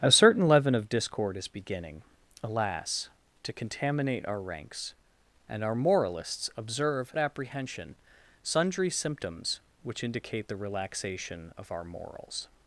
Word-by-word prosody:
A - - +7
certain 215 -5 +11
leaven 145 -3 +8
of 110 -3 +1
discord 105 -3 -1
is 95 -1 -6
beginning, 90 -6 -9 0.4
alas, 110 -2 -2 0.3
to - - -4
contaminate 135 +2 -2
our 100 0 -3
ranks, 90 -6 -8 0.5
and 110 0 -7
our 110 +1 0
moralists 120 - +2
observe 130 +4 -1
apprehension 140 -3 -4 0.5
sundry 185 +3 +2
symptoms 150 - -2 0.2
which - - -6
indicate 115 -2 -5
the 105 - -6
relaxation 95 -4 -6
of - - -12
our 85 - -6
morals. 85 0 -9
115 Hz, 125 wpm, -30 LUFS, 95-140 Hz, 0.5 s, certain